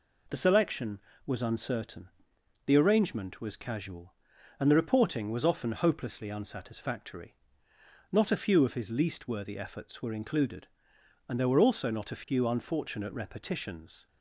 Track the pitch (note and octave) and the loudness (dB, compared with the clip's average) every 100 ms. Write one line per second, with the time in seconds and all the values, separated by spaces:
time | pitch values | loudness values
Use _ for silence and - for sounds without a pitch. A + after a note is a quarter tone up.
0 | _ _ _ C3+ F#3 G3+ G#3 - A2+ G2+ | _ _ _ 0 4 4 4 -4 -6 -6
1 | _ _ - A#2+ A#2 A2+ - A#2+ A2 - | _ _ -4 -2 0 -2 -2 -4 -4 -12
2 | F2+ _ _ _ _ _ - C#3+ E3+ A3 | -16 _ _ _ _ _ 4 6 6 4
3 | G3 A2 F#2+ - A2 - - G#2+ G2 F2 | 2 -2 -8 -8 -10 -8 -6 -6 -6 -12
4 | F2 _ _ _ - _ C#3 D3+ E3 C4 | -14 _ _ _ -20 _ 6 6 6 4
5 | A3 B2 G#2 A#2 D3 - A#2 G#2+ E3+ - | 4 0 -4 0 0 0 -4 0 0 0
6 | B2 - G#2 G#2 G2+ G2+ - - - A2+ | -6 -8 -8 -8 -8 -10 -12 -10 -8 -8
7 | - F2 E2+ _ _ _ _ _ - - | -10 -14 -14 _ _ _ _ _ -20 -20
8 | _ G3 G#3 G#3 - F#3 C3 B2+ G2+ A#2 | _ 2 2 0 4 6 6 0 -4 0
9 | E3+ - - G#2+ G2+ G2+ F#2+ - - - | 0 -2 -6 -6 -6 -8 -8 -10 -14 -8
10 | A#2+ A2 G#2+ D3+ C3+ F2 - _ _ _ | -6 -6 -2 0 0 -2 -16 _ _ _
11 | _ _ - A#2+ B2+ C3+ A#3+ - B2 A2 | _ _ -6 -2 2 6 4 4 -4 -4
12 | - - - C3 A#2+ A#2+ - D#3+ - G#2+ | -6 -12 -2 0 2 0 -2 -4 -4 -6
13 | G2+ - G#2 G#2+ - F3 - E2+ D#2+ - | -6 -8 -10 -10 -8 -6 -6 -10 -12 -18
14 | _ _ | _ _